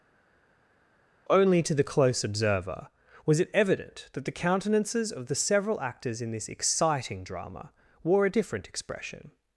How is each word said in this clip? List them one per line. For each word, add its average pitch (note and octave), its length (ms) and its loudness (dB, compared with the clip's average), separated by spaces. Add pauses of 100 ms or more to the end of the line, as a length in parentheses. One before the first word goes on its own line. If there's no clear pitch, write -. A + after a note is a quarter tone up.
(1300)
Only F#3 340 6
to D#3 120 0
the C#3 80 4
close B2+ 400 4
observer G2+ 640 -2 (380)
was D#3 160 4
it - 120 0
evident - 600 0
that C3+ 100 -8
the - 80 -4
countenances G#3 800 -2
of B2+ 140 -10
the C#3+ 100 -4
several G3+ 460 0
actors A#2+ 400 -6
in A2+ 100 -6
this A2 160 -8
exciting C3 800 -2
drama F2+ 480 -12 (280)
wore G3 240 4
a F#3 60 0
different A#2+ 360 -2
expression. - 640 -12 (240)